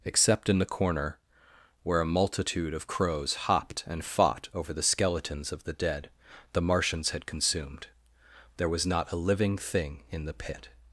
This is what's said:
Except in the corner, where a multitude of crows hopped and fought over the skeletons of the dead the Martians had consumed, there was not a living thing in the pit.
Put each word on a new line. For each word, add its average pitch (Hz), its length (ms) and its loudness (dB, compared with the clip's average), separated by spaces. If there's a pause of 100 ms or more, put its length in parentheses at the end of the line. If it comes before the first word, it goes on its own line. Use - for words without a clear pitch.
Except - 460 4
in 95 100 6
the 92 60 4
corner, 78 520 -2 (680)
where 85 180 2
a 82 40 2
multitude 87 680 0
of 80 160 -8
crows 78 480 0
hopped - 520 0
and 82 180 -6
fought - 480 2
over 85 200 -6
the 90 100 -4
skeletons 82 720 0
of - 120 -10
the 82 80 -6
dead 76 360 -4 (440)
the - 80 2
Martians 87 500 2
had 80 160 -6
consumed, 73 600 -4 (720)
there 87 120 0
was 82 180 0
not 87 240 0
a 87 60 -4
living 98 400 2
thing 76 440 -4 (100)
in 78 140 -6
the 76 80 -6
pit. - 360 -10 (240)